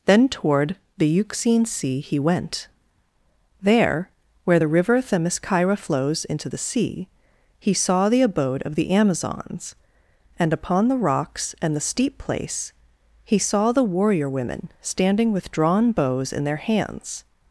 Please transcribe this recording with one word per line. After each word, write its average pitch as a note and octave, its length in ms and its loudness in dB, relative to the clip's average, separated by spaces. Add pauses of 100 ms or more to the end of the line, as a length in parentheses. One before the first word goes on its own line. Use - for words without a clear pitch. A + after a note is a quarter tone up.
Then A3+ 240 6
toward D3 460 0 (220)
the D#3+ 100 2
Euxine A3 580 0
Sea C3+ 340 -4
he D3 200 -4
went. D#3 480 -2 (920)
There, F#3+ 480 2 (340)
where F3 160 4
the D#3+ 120 4
River F3+ 340 2
Themiscyra F3+ 760 0
flows D3 500 -2
into D3+ 220 -6
the - 120 -8
sea - 500 -4 (500)
he G3 140 0
saw F#3+ 360 2
the B3 140 4
abode C#3 400 0
of D3+ 120 -6
the - 160 -2
Amazons. - 840 0 (640)
And D#3+ 140 2
upon F#3+ 360 0
the C4+ 80 2
rocks D3+ 680 -2
and D#3+ 120 0
the D3 60 -2
steep - 380 -2
place - 540 -8 (520)
he G3+ 140 2
saw G#3+ 340 0
the C4+ 100 2
warrior F#3 460 0
women C3 420 -6 (100)
standing G3+ 520 0
with F#3 180 -4
drawn F#3+ 400 2
bows C3 420 0
in C#3+ 120 -2
their D3 120 -2
hands. - 680 -4 (260)